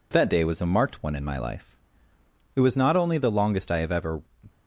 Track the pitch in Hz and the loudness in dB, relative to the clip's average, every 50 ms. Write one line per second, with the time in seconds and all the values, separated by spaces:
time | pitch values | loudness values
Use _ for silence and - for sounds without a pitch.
0 | _ _ - 170 151 98 92 85 80 80 80 - 87 87 92 107 131 139 - - | _ _ 2 2 2 4 2 2 2 0 0 -2 -2 0 2 2 0 0 -4 -8
1 | - 76 73 71 71 73 71 65 58 57 53 - - - _ _ _ _ _ _ | -8 -6 -6 -4 -6 -6 -4 -4 -4 -6 -6 -8 -12 -20 _ _ _ _ _ _
2 | _ _ _ _ _ _ _ _ _ _ _ 135 127 131 - 131 131 143 165 180 | _ _ _ _ _ _ _ _ _ _ _ 2 2 2 2 2 2 2 2 2
3 | 175 170 165 156 127 117 104 104 101 107 101 95 - - 90 82 80 80 87 87 | 0 0 0 0 0 0 2 2 2 2 0 -2 -2 -2 -2 -2 0 -2 -2 -2
4 | 82 82 80 78 - _ _ _ - - _ _ _ | -2 -4 -6 -6 -10 _ _ _ -20 -20 _ _ _